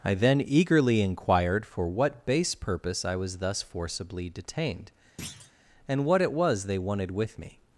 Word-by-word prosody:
I 100 - +1
then 130 +8 +5
eagerly 145 - +5
inquired 95 +1 +1
for 90 -6 -4
what 120 +7 -1
base 160 +7 +1
purpose 90 -1 -4
I 90 - -2
was 95 0 -5
thus 95 +3 -2
forcibly 85 +1 -8
detained, 85 - -6 0.9
and 140 +1 -1
what 185 +3 +5
it - - +1
was 155 - +1
they 100 -1 -2
wanted 95 0 -3
with 110 +3 -4
me. - - -16
100 Hz, 160 wpm, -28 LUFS, 90-135 Hz, 0.9 s, then